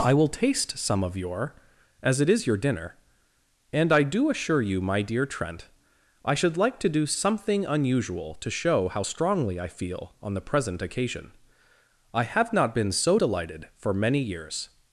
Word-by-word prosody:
I 125 +2 +6
will 155 +1 +6
taste 240 - 0
some 100 -2 +1
of 90 0 -4
your, 90 -1 -5 0.5
as 130 +2 +3
it 145 - +4
is 215 - +4
your 110 -4 +3
dinner, 135 +5 -3 0.7
and 160 +3 +4
I 150 - +8
do 220 - +2
assure 160 - +1
you, 95 -4 -1
my 95 +2 0
dear 115 +6 -1
Trent, 85 -10 -8 0.6
I 135 - +3
should 165 +3 +2
like 230 +7 +2
to 200 - +2
do 155 -2 +1
something 200 +6 +1
unusual 125 - -1
to - - -7
show 90 - +2
how 100 +2 -4
strongly 155 - 0
I 90 - -5
feel 90 0 -9
on 105 -2 -5
the 95 - -4
present 105 -12 -1
occasion. 120 +7 -5 0.8
I 120 - +3
have 225 - +1
not 185 - +3
been 110 -5 0
so - - +5
delighted - - 0
for 100 - -2
many 110 +8 +2
years. 90 - -5
130 Hz, 180 wpm, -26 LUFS, 95-160 Hz, 0.8 s, I